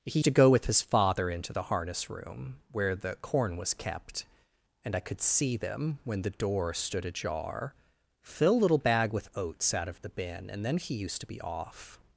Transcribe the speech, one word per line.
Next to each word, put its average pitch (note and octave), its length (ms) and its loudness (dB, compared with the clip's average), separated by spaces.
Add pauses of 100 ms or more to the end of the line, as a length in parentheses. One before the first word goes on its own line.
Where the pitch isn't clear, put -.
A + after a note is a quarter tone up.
He - 180 0
to D3+ 60 6
go C3 200 10
with B2+ 160 6
his - 160 4
father F#2+ 480 4
into E2+ 240 -6
the F#2 100 -4
harness F2 460 -2
room, B2+ 480 -10 (140)
where G2 240 2
the F#2 260 -6
corn A2 360 0
was F#2 160 -4
kept, - 520 -8 (580)
and G#2 120 -4
I F#2 40 0
could - 220 -8
see B2+ 340 0
them, B2+ 480 -4
when G#2 180 -2
the G2 100 -2
door F#2+ 420 -2
stood - 320 -4
ajar, E2+ 680 -6 (500)
fill F3 300 4
a B3 80 4
little E3 160 6
bag A2+ 340 2
with - 240 -6
oats F2 380 -4
out F2 140 -2
of F2 140 -10
the G#2 80 -10
bin, F2+ 400 -8
and G2+ 160 -6
then D3 120 0
he D3+ 180 -4
used G2+ 240 -6
to - 60 -10
be - 160 -12
off. - 580 -10 (160)